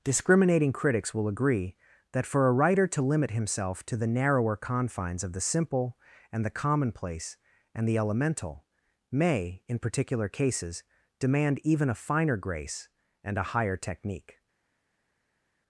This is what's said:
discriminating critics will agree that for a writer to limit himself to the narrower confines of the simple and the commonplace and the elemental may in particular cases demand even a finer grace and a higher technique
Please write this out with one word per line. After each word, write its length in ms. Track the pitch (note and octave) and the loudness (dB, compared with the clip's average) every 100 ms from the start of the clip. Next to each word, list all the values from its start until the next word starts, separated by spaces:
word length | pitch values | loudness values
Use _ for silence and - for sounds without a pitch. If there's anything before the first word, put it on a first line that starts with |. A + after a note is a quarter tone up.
discriminating 680 | - C3 - F#3+ F3+ E3+ D3 | 0 0 6 6 6 4 2
critics 400 | - D3+ A2+ - | 2 2 0 0
will 140 | A2 G#2+ | -2 -2
agree 480 | G#2 C3+ A2+ F#2 - _ _ _ | 0 0 0 -2 -10 _ _ _
that 120 | C3 | -4
for 220 | B2 C#3+ C3 | 0 2 4
a 60 | |
writer 340 | B2 D#3 G3 F#3 | 4 4 4 2
to 160 | D#3 | 2
limit 280 | C3 D3+ C#3+ | 2 2 0
himself 540 | A2 G#2+ - F#2+ F#2 | -2 -2 -2 -4 -6
to 100 | - | -6
the 120 | A2+ A2+ | -2 0
narrower 500 | A#2+ C#3 C3+ A2 G#2 | 2 2 2 2 -2
confines 680 | - B2 B2 - F2+ F2 | -2 -2 -2 -4 -4 -4
of 100 | F#2+ | -6
the 80 | F#2 | -4
simple 540 | - E3 E3 C3 B2 - - - _ | -2 0 0 -2 -2 -8 -20 -20 _
and 120 | A2+ | -4
the 60 | G#2+ | -4
commonplace 880 | - D3 D3+ B2+ - F2+ E2 - - _ _ _ | -2 0 0 0 -4 -8 -6 -10 -14 _ _ _
and 120 | A2 A2+ | -4 0
the 120 | A2 | 0
elemental 680 | G#2+ G#2+ D3+ D#3+ E2 D2 _ _ _ _ _ | 0 0 0 -2 -8 -10 _ _ _ _ _
may 520 | C3 F3 B2 F2 F#2 - | 0 2 0 -2 -8 -6
in 100 | A#2+ | -4
particular 500 | A2+ - C3 A#2+ G#2 | -2 -2 -2 -2 -2
cases 560 | - C#3 - E2+ E2+ _ _ _ _ | 0 -2 0 -6 -10 _ _ _ _
demand 420 | C3 C#3 D3 C#3 | 0 2 2 0
even 240 | D3+ D#3 C#3+ | 0 2 2
a 80 | |
finer 400 | A2 - D3+ D#3+ | -2 -2 0 2
grace 540 | A2 F#2+ D#2+ D2 - - _ _ _ | 0 -4 -6 -6 -12 -14 _ _ _
and 140 | G2+ G2 | -6 -4
a 160 | G2 | -2
higher 240 | A#2 G#2+ F#2 | 0 0 -2
technique 640 | - E2 G2+ E2+ - _ _ _ _ _ _ _ _ _ _ _ _ _ | -6 -8 -8 -10 -14 _ _ _ _ _ _ _ _ _ _ _ _ _